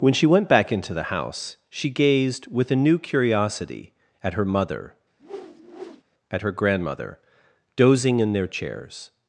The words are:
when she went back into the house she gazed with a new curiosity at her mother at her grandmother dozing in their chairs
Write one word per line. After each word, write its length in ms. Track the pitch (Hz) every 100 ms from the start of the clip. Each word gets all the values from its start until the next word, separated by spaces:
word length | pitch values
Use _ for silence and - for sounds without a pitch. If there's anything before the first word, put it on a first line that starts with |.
when 120 | 131
she 120 | -
went 240 | 151 180 208
back 220 | 120 101
into 240 | 107 -
the 180 | 80 78
house 440 | 92 60 - - - _
she 220 | - 147
gazed 560 | 127 143 135 131 123
with 260 | - 123 123
a 40 |
new 240 | 135 147 165
curiosity 920 | - 139 123 107 104 - 85 55 - _ _ _
at 120 | 95
her 100 | 90
mother 480 | 98 98 92 60 - _ _ _ - 392 349 - - - - - _ _ _
at 100 | 95
her 100 | 101
grandmother 680 | 90 101 98 82 69 50 - _ _ _ _ _ -
dozing 440 | 127 135 127 120
in 120 | 107
their 140 | 101 92
chairs 640 | - 73 55 62 - - _